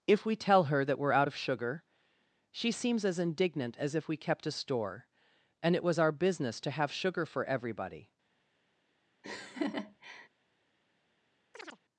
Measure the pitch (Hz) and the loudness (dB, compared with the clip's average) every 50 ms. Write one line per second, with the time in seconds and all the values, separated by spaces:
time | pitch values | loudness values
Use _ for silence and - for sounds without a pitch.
0 | _ - 208 202 - 220 220 214 - - 202 190 170 131 151 139 135 143 135 - | _ 4 4 4 4 -2 -4 -2 4 6 6 8 8 6 2 2 2 2 0 2
1 | 143 143 123 135 143 147 - - - - 131 104 120 117 135 165 _ _ _ _ | 2 4 6 6 4 4 0 -4 -2 -2 -2 0 -2 -4 -4 -6 _ _ _ _
2 | _ _ _ _ _ _ _ _ _ _ - - - 233 - - - 247 233 226 | _ _ _ _ _ _ _ _ _ _ -10 -2 -2 -2 -2 0 0 0 0 2
3 | 196 196 175 175 175 170 156 143 185 180 143 156 127 117 - - 139 147 143 160 | 0 0 0 0 0 -2 2 0 0 0 0 -2 -4 -4 -4 -4 -4 -2 -2 -2
4 | - - 160 - - 170 156 - - 156 143 - - - 139 120 107 95 90 117 | -2 -2 -6 -4 0 -2 -2 -2 -2 -6 -6 -6 -4 -2 -2 -2 -2 -4 -6 -10
5 | - _ _ _ _ _ _ _ _ _ _ _ - 170 175 170 143 175 165 165 | -18 _ _ _ _ _ _ _ _ _ _ _ 0 2 2 2 2 0 2 4
6 | 160 156 151 139 175 190 185 - 147 117 107 - - 156 123 151 147 139 - - | 2 2 2 2 0 0 0 0 -2 -4 -4 -4 -6 -6 -2 -2 -2 -2 -2 -4
7 | - 185 175 180 160 - - 135 117 - 135 123 120 117 104 101 95 92 - 78 | -4 -2 -2 -2 -6 -4 -4 -4 -2 -2 -2 -2 -2 -6 -6 -6 -8 -10 -10 -14
8 | - _ _ _ _ _ _ _ _ _ _ _ _ _ _ _ _ _ _ _ | -18 _ _ _ _ _ _ _ _ _ _ _ _ _ _ _ _ _ _ _
9 | _ _ _ _ - - - - - - - 254 302 220 - - 202 - _ _ | _ _ _ _ -14 -14 -12 -12 -14 -16 -6 -4 -4 -4 -4 -6 -10 -10 _ _
10 | - - - - - _ _ _ _ _ _ _ _ _ _ _ _ _ _ _ | -20 -20 -20 -20 -20 _ _ _ _ _ _ _ _ _ _ _ _ _ _ _
11 | _ _ _ _ _ _ _ _ _ _ _ 440 403 339 247 _ _ _ _ | _ _ _ _ _ _ _ _ _ _ _ -18 -18 -18 -18 _ _ _ _